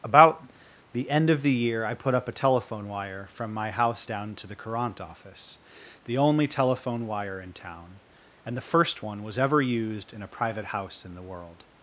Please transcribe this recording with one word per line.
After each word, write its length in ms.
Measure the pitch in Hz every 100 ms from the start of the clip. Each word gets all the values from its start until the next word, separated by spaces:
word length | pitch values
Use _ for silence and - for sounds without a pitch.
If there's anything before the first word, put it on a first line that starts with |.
About 460 | 120 139 160 - - - - - _
the 160 | 120 131
end 200 | 147 160
of 120 | 151
the 100 | 143
year 340 | 123 117 113
I 80 | 110
put 220 | 120 139
up 120 | 127 123
a 60 |
telephone 540 | - 135 127 - 107 101
wire 400 | 101 98 95 98
from 240 | - 113
my 180 | 107 107
house 340 | 104 120 117
down 320 | - 104 107 104
to 100 | 92
the 80 |
Courant 460 | 104 110 113 120 95
office, 580 | 85 87 98 95 - - - - - -
the 120 | - 123
only 300 | 147 151 143
telephone 600 | - 127 123 127 117 113
wire 340 | 104 101 95
in 120 | 92
town, 480 | 87 92 85 85 95 _ - - _
and 120 | 117 120
the 60 |
first 400 | - 165 165 -
one 200 | 107 101
was 140 | 107 107
ever 240 | 135 151
used 520 | 127 120 110 107 -
in 100 | 110
a 40 | 98
private 400 | - 117 107 98
house 380 | 104 95 -
in 100 | 90
the 80 | 87
world. 420 | 92 90 85 85 - _